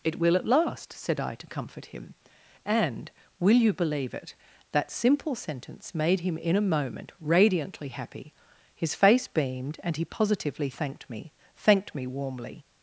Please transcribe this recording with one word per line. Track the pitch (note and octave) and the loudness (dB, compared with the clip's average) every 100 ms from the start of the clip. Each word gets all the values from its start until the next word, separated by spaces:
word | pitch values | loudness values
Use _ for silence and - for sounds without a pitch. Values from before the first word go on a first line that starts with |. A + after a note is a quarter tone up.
"It | E3 C#3+ | -6 0
will | E3+ | 2
at | F3 G3+ | 2 2
last," | C4+ E4 - - | 2 0 -6 -14
said | - - C#3 | -10 -6 -4
I | C3 | -4
to | A#2+ - | -8 -10
comfort | D3 A#2+ - - | -10 -8 -12 -14
him. | - - - _ _ _ _ | -14 -14 -20 _ _ _ _
And, | F#3+ A3 D#3+ A#2 - _ _ _ | -4 -2 -2 -4 -12 _ _ _
will | F3+ A#3+ | 4 6
you | A3+ | 4
believe | D#3+ E3 D3 C3 | 2 -2 -2 -4
it, | B2+ - - _ _ _ | -8 -12 -20 _ _ _
that | D3 - | -2 -2
simple | - A#3+ C#4+ D#4+ | 0 2 2 0
sentence | B3 - C3+ - - - | -6 -8 -10 -10 -16 -8
made | D#3 D#3+ F#3 | -2 0 2
him | F3 D#3+ | 0 -4
in | E3 | 0
a | F#3+ | 0
moment | G3+ D#3 C3+ - - _ | 2 0 -2 -6 -12 _
radiantly | D3+ E3+ G#3 F#3 D3 - C#3 | 0 4 6 4 -4 -8 -10
happy; | - A#2+ - - _ _ _ _ | -8 -10 -10 -14 _ _ _ _
his | _ D#3+ | _ -6
face | - G3+ B3 - | 6 6 6 2
beamed, | E3 C3+ B2+ C3 - | -2 -2 -4 -8 -6
and | F3 D#3+ | -6 -4
he | |
positively | E3 - G#3 G#3 D3+ C#3 C#3+ | -6 -2 0 0 -2 -4 -6
thanked | - C#3+ - - | -2 -6 -6 -12
me, | A#2 - _ _ | -12 -12 _ _
thanked | _ - G3 F#3+ | _ 4 4 2
me | D3 | -6
warmly. | B2+ C3+ C3+ B2+ A#2+ C#3 _ _ | -6 -6 -6 -8 -10 -12 _ _